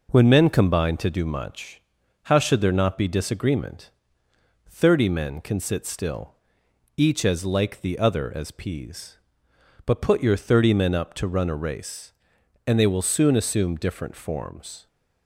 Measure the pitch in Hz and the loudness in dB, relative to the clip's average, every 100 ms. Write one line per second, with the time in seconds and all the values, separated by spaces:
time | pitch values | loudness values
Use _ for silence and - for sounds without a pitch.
0 | - 127 120 135 165 - 95 85 82 82 | 4 4 8 6 6 4 2 2 0 -2
1 | 92 87 80 71 52 - - - _ _ | -4 -4 -4 -6 -10 -14 -20 -20 _ _
2 | _ _ - 151 - 120 101 92 95 - | _ _ 0 2 2 2 2 2 0 0
3 | 98 95 - 101 127 131 67 82 - _ | -2 -2 -4 -4 -2 -2 -4 -14 -20 _
4 | _ _ _ _ _ _ _ - 165 165 | _ _ _ _ _ _ _ 2 2 4
5 | 104 82 73 73 - 101 - 95 - - | 2 0 -4 -10 -6 -6 -4 -6 -6 -8
6 | 87 60 - _ _ _ _ _ _ - | -8 -8 -14 _ _ _ _ _ _ -2
7 | 151 143 104 85 95 95 104 - 95 87 | 0 2 0 -2 -2 -2 -2 -4 -8 0
8 | 113 85 64 69 76 - 104 78 60 - | 0 0 -6 -8 -12 -12 -10 -10 -12 -16
9 | - _ _ _ _ _ _ _ - 120 | -20 _ _ _ _ _ _ _ -4 -2
10 | - 202 123 98 - 117 113 104 92 90 | 0 2 2 0 2 4 4 2 2 0
11 | 85 - 98 92 90 76 78 57 - - | -4 -6 -4 -2 -2 -4 -6 -8 -12 -18
12 | - _ _ _ _ _ - 113 107 92 | -20 _ _ _ _ _ -2 2 2 2
13 | - - 151 123 - 110 92 82 92 - | -2 2 2 2 0 -2 -2 -2 -4 -6
14 | 71 - - 76 50 50 - - _ _ | -12 -10 -10 -8 -10 -16 -20 -20 _ _
15 | _ _ | _ _